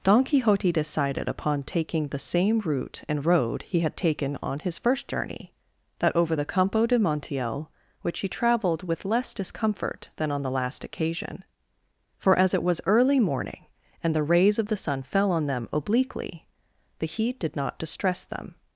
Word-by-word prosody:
Don 210 +7 +6
Quixote 215 - +3
decided 150 -4 0
upon 145 -1 -1
taking 160 +1 -2
the 140 0 -5
same 195 +9 +3
route 150 -10 -3
and 150 -1 -2
road 165 -9 +2
he 170 -3 -1
had 155 - -1
taken 150 -5 -1
on 140 - -4
his 170 +1 -1
first 260 +3 +1
journey, - - -6 0.5
that - - +2
over 170 -1 +3
the 145 -1 -1
Campo 195 +7 +2
de 245 0 +3
Montiel, 150 - -1 0.3
which 170 - -3
he 195 - -1
traveled 215 -6 +1
with 165 -1 -4
less 235 +5 +1
discomfort 210 +1 -3
than 155 -2 -2
on 145 0 -2
the 135 - -2
last 130 0 -2
occasion; 165 +1 -4 0.7
for 190 -1 +4
as 185 0 +4
it - - +1
was 175 -2 +1
early 250 +7 +5
morning 170 - -1 0.4
and 165 -1 +1
the 155 - +2
rays 175 +6 +5
of 220 -2 -1
the 215 - 0
sun 140 -7 -2
fell 195 +9 +1
on 165 -3 +1
them 125 -5 -3
obliquely, 205 - -1 0.5
the - - -2
heat 225 +11 -2
did 160 - -3
not 140 -2 -3
distress 180 +3 0
them. - - -10
170 Hz, 180 wpm, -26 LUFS, 150-205 Hz, 0.7 s, Don